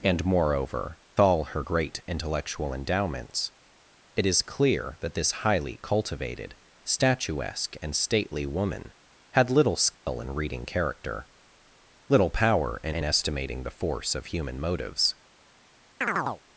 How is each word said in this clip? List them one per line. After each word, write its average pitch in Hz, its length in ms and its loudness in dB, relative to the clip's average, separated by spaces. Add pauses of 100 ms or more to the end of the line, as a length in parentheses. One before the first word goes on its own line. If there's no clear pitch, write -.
And, 87 220 2
moreover, 73 720 2 (200)
all 90 260 6
her - 160 -4
great 82 480 -2
intellectual 76 680 -4
endowments, 69 760 -2 (640)
it 95 100 2
is 92 160 4
clear 90 600 0
that 82 140 -6
this - 280 -2
highly 85 380 0
cultivated, 67 760 -4 (280)
statuesque, 80 960 -2
and 73 140 -6
stately 76 500 0
woman 85 480 -4 (380)
had 127 200 4
little 127 240 6
skill - 460 -2
in 64 100 -8
reading 69 340 -4
character, 67 640 -4 (800)
little 104 220 6
power 85 540 2
in 78 120 -4
in 80 120 -2
estimating 67 600 -2
the 64 80 -6
force - 440 -4
of - 120 -8
human 67 320 -4
motives. 71 560 -2 (1400)